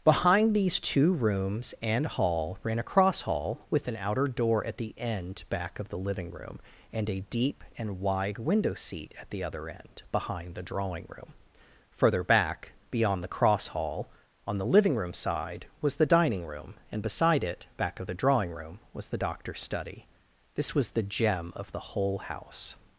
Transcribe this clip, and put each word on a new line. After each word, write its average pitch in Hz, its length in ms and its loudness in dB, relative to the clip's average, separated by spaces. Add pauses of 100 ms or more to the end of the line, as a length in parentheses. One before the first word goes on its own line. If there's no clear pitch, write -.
Behind 208 520 6
these 190 240 4
two 156 340 4
rooms 107 680 0
and 117 280 0
hall, 85 560 0
ran 113 160 -2
a 117 40 -4
cross - 380 2
hall, 85 480 -4
with - 180 0
an 117 80 -4
outer 107 300 -2
door 117 400 0
at 110 120 -8
the 110 200 -8
end 98 540 -4
back 87 260 -6
of 104 120 -6
the - 80 -6
living 92 340 -4
room - 280 -12 (320)
and 110 160 -2
a 95 180 -4
deep 123 380 -2 (140)
and 104 220 -6
wide 98 400 -2
window 139 340 0
seat 80 480 -4
at - 80 -16
the 95 140 -6
other 80 260 -8
end, - 320 -16 (100)
behind 87 440 -4
the 92 80 -8
drawing 95 440 -4
room. - 260 -16 (580)
Further 104 320 4
back, 90 500 2 (160)
beyond 101 340 0
the - 80 -10
cross - 360 4
hall, 80 440 -4 (360)
on 104 100 -2
the 95 80 -2
living 175 300 4
room 90 180 -4
side, 87 540 -2 (140)
was 147 160 0
the 156 100 4
dining 131 380 2
room, 73 280 -10 (180)
and 110 120 -4
beside 165 400 6
it, 87 240 -6 (100)
back 87 220 -4
of 92 80 -6
the 92 80 -6
drawing 113 380 2
room 82 280 -10 (140)
was - 160 -8
the 113 80 -4
Doctor's 85 420 -4
study. - 480 -4 (480)
This - 180 4
was 139 180 2
the 110 120 0
gem 98 520 0
of - 160 -10
the - 220 -10
whole 98 260 0
house. - 560 -2 (240)